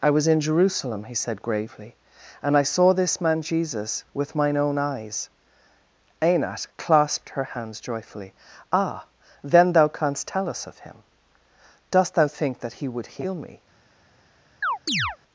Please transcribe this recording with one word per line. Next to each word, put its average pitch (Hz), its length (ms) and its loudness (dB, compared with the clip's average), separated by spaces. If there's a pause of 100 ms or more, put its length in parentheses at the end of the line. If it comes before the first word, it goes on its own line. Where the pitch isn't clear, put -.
"I 147 60 4
was 147 180 2
in 160 120 4
Jerusalem," 151 640 0
he 113 100 -14
said 113 300 -6
gravely, 110 520 -6 (460)
"and 143 160 2
I 143 60 4
saw 180 280 4
this 180 300 0
man 160 220 0
Jesus 156 600 -4 (120)
with 139 180 -4
mine 147 240 0
own 143 220 0
eyes." 123 500 -6 (960)
Anat 139 420 0 (100)
clasped - 540 2
her - 240 -6
hands 113 260 -8
joyfully. 107 540 -8 (400)
"Ah! 185 340 -2 (360)
then 170 300 6
thou 156 140 6
canst 147 400 -4
tell 190 220 -4
us - 160 -10
of - 140 -18
him. 87 240 -20 (880)
Dost 185 240 4
thou 156 120 6
think 139 340 -4
that - 200 -8
he 139 80 -4
would 120 200 -6
heal 190 260 -6
me? - 260 -12 (1700)